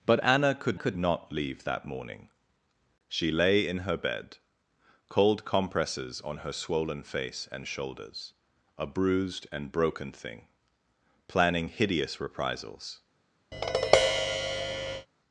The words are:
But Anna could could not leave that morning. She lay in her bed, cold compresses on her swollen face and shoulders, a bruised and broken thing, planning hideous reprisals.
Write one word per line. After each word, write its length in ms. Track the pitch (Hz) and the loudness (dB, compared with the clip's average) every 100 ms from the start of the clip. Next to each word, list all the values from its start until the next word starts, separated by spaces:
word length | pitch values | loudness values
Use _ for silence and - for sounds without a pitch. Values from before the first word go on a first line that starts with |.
But 180 | - 117 | 4 4
Anna 320 | 120 135 143 | 6 4 2
could 240 | 135 - | 0 -2
could 220 | 90 123 90 | -2 -4 0
not 340 | 87 85 - | 2 2 -2
leave 320 | 78 69 65 | -4 -4 -4
that 220 | 69 64 | -4 -6
morning. 440 | - 65 60 50 - _ _ _ _ _ _ _ _ | -6 -10 -10 -14 -18 _ _ _ _ _ _ _ _
She 240 | - 80 | -2 0
lay 360 | 80 90 101 85 | 4 4 4 2
in 120 | 92 | -2
her 180 | 92 82 | -2 -2
bed, 400 | 67 55 - - _ _ _ _ _ _ _ | -2 -6 -10 -20 _ _ _ _ _ _ _
cold 360 | - 104 104 | 4 4 4
compresses 760 | - 95 92 87 76 - 64 62 | 0 0 2 0 -2 -4 -8 -10
on 160 | - 78 | -10 -8
her 140 | 78 | -8
swollen 500 | - - 82 80 73 | -8 -2 -2 -2 -6
face 440 | - 73 64 - - | -6 -6 -6 -10 -10
and 160 | 67 67 | -10 -10
shoulders, 640 | - 67 64 53 - - _ _ _ _ - | -8 -8 -8 -14 -14 -16 _ _ _ _ -8
a 80 | |
bruised 600 | 71 80 95 92 95 87 - | -6 0 4 4 0 -6 -8
and 200 | 76 71 | -8 -4
broken 400 | 78 80 - 69 | 2 2 0 -12
thing, 360 | - 62 57 - _ _ _ _ _ _ _ - | -10 -12 -12 -20 _ _ _ _ _ _ _ -4
planning 420 | 92 87 85 82 | 2 4 4 -2
hideous 500 | - 104 82 67 - | 0 2 2 -2 -6
reprisals. 840 | 69 - 67 62 55 - - - _ _ _ _ _ - - - - - 523 - - - - 539 - 539 539 539 - _ _ | -8 -4 -4 -4 -10 -14 -16 -16 _ _ _ _ _ -8 -2 -2 6 8 8 2 0 -2 -4 -4 -4 -6 -6 -8 -14 _ _